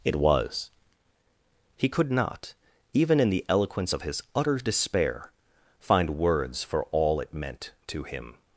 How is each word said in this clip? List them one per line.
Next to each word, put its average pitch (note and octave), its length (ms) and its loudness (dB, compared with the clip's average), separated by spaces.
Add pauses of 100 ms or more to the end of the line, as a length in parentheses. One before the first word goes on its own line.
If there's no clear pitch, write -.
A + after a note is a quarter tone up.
It D2 120 0
was C#2+ 560 2 (1080)
he C3+ 80 2
could C#3+ 220 0
not, - 420 -2 (400)
even D#3 260 4
in A2+ 120 4
the F#2+ 180 0
eloquence F#2+ 460 0
of D2 80 -4
his D2 200 -6 (140)
utter C#3+ 220 0
despair, F#2 760 -2 (480)
find F2+ 300 2
words D2+ 520 0
for - 300 -4
all D#2 300 0
it - 120 -10
meant C#2 400 -10 (140)
to D#2 160 -8
him. A#1+ 380 -12 (160)